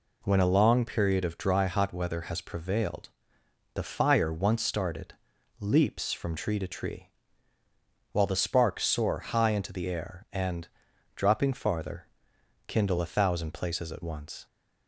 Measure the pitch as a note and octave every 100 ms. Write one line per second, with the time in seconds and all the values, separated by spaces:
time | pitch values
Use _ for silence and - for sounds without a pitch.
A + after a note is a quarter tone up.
0 | _ _ - G2 F2+ F#2+ A2 B2 A#2 -
1 | G2 F#2+ F2 - F#2+ F#2+ F#2+ G2+ G2 F2+
2 | F2 E2+ - F2 - E2+ F2 G#2 F#2 -
3 | - _ _ _ _ _ _ - - -
4 | C3+ C3 D#2+ D#2+ G2 A2+ - G#2+ F#2 E2
5 | E2+ - _ _ _ _ G2+ C#3+ B2+ -
6 | - - F2 E2 - G#2 F#2 - F#2 F2+
7 | - _ _ _ _ _ _ _ _ _
8 | _ G2+ G2 F#2+ - C3 A2+ - - -
9 | G#2+ D#2 - A#2 A2+ G#2 - F#2 F2 F2
10 | - F2 - F#2+ F#2 F2 E2 _ _ _
11 | _ - G2 A2+ C#3 C3 A2 E2 D#2+ E2+
12 | - _ _ _ _ _ - A2+ G2+ F2
13 | E2+ - G2 F2 D#2+ - F2 E2 D#2+ D#2+
14 | E2 D#2 D2+ - - _ _ _